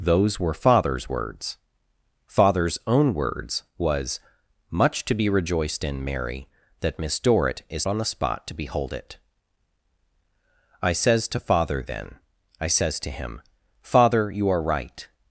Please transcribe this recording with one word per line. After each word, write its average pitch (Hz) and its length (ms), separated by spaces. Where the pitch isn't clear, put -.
Those 92 360
were 82 160
father's 76 520
words. 57 500
Father's 90 640
own 127 260
words 67 480
was, 73 420
"Much 113 340
to - 80
be 107 160
rejoiced 85 540
in, 69 200
Mary, 65 460
that - 180
Miss 78 220
Dorrit 87 500
is 78 180
on 104 100
the 110 80
spot - 400
to - 80
behold 73 400
it." - 240
I 92 80
says 117 380
to 120 100
father 78 420
then, 55 380
I 82 80
says 80 320
to - 100
him, 62 320
"Father, 117 480
you 98 200
are 87 120
right!" 76 460